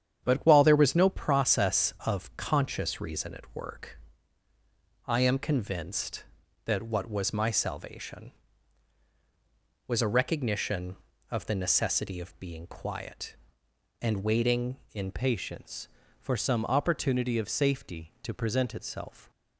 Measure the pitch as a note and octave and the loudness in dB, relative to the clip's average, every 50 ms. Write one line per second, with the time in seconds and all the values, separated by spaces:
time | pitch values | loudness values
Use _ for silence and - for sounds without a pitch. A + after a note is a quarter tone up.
0 | _ _ _ _ _ B2 C3 C3 - D#3+ D3+ D3 C#3+ D3+ D3+ C#3+ D3+ C3+ - E3 | _ _ _ _ _ 2 2 4 8 8 8 10 10 8 8 8 6 6 6 4
1 | F#3 G3 - - - - C#3 C#3 B2+ - - B2 G#2 F#2+ - - - - - - | 4 4 2 0 0 2 2 2 4 2 2 2 2 2 2 0 -2 -2 -4 -4
2 | - A2+ G#2 F#2+ - - - - - - D#3 C#3+ C3 - - - F2 - - - | -2 -2 -2 -2 -4 -10 -12 -10 -2 2 2 2 2 0 -2 -4 -4 -4 -4 -6
3 | F2 E2 D#2+ D#2 - - - - - - - - G1+ G1+ - - - - - - | -6 -6 -6 -6 -6 -8 -10 -12 -14 -10 -10 -8 -8 -8 -10 -12 -16 -16 -16 -18
4 | - - - _ _ _ _ _ _ _ _ _ _ _ _ _ _ _ _ _ | -20 -20 -20 _ _ _ _ _ _ _ _ _ _ _ _ _ _ _ _ _
5 | _ - A#2+ B2 B2+ B2+ C3 C#3 - - D3+ B2+ G2+ - F#2 F2 D#2+ E2+ - - | _ 0 2 4 4 4 2 2 0 0 0 0 0 -2 -4 -4 -4 -6 -6 -6
6 | - - - - - - - _ _ _ _ _ _ - G#2+ G2 A2 A2+ A2 G2+ | -6 -6 -10 -12 -14 -18 -20 _ _ _ _ _ _ -2 -2 -2 -2 0 -2 -2
7 | G2 G#2+ G#2+ G#2 G2 - - G#2 G#2+ A2+ G#2+ - - F2 D2 D2+ - - - - | -2 -2 -4 -2 -2 -2 0 0 0 0 0 0 -2 -2 -6 -6 -10 -12 -12 -12
8 | - - - - G#2 A#2+ - _ _ _ _ _ _ _ _ _ _ _ _ _ | -12 -12 -12 -14 -14 -16 -18 _ _ _ _ _ _ _ _ _ _ _ _ _
9 | _ _ _ _ _ _ _ _ _ _ _ _ _ _ _ _ _ - B2 G#2+ | _ _ _ _ _ _ _ _ _ _ _ _ _ _ _ _ _ -2 0 0
10 | A#2 G#2+ G#2+ B2 C3 - E3 D3 C#3 A2 G#2 - - - G#2 F2+ F2+ F2+ F#2 - | 0 2 2 2 2 2 -2 -2 0 -2 -2 -2 -2 -2 -2 -4 -4 -6 -10 -12
11 | - _ _ _ _ _ A#2+ A2 - - G#2+ G2 F#2 - - - A2+ G2 - - | -18 _ _ _ _ _ -6 -6 -2 -2 -2 0 2 2 2 2 2 0 0 -2
12 | A2 G2 F#2 F2+ E2+ - - - F#2+ F2 E2 D#2+ E2+ - - - - G#2 F#2+ - | -4 -4 -6 -8 -8 -10 -10 -12 -10 -10 -10 -10 -12 -12 -14 -8 -6 -6 -6 -6
13 | - - - - - - - - - _ _ _ _ _ _ _ _ _ _ _ | -10 -12 -12 -12 -14 -14 -14 -20 -20 _ _ _ _ _ _ _ _ _ _ _
14 | - A2+ G#2+ G2 F#2+ G#2+ A2 A#2 A2+ B2 A#2+ A#2+ A#2+ B2 C3 - - _ - G#2+ | -2 0 0 2 2 2 2 4 4 2 2 2 0 -4 -6 -8 -14 _ -6 -6
15 | G2 F#2+ - - B2+ C3+ A#2 G2+ - - E2+ D#2+ - - - - - - - _ | -6 -4 -4 -2 0 0 0 -2 -4 -10 -10 -12 -12 -14 -14 -14 -14 -16 -20 _
16 | _ _ _ _ - - B2+ A2 - - B2 A2 A2 - B2+ C#3+ - - E3 - | _ _ _ _ -4 -4 -2 -2 0 0 0 0 2 2 0 2 2 0 -2 0
17 | - C#3+ B2 B2+ B2 B2 A#2 A2+ G#2+ - - - C#3+ C#3+ C#3 - - - F2+ E2 | 0 0 0 0 0 0 0 -2 -2 -2 -2 0 2 2 2 0 -6 -10 -10 -10
18 | D#2+ - _ _ - - G#2 - A#2 A2 G#2 B2+ B2+ A#2+ - - - - - - | -10 -12 _ _ -8 -8 -6 -2 -2 0 0 0 0 0 -4 -10 -10 -8 -8 -8
19 | - - - - - - _ _ _ _ _ | -10 -10 -12 -20 -20 -20 _ _ _ _ _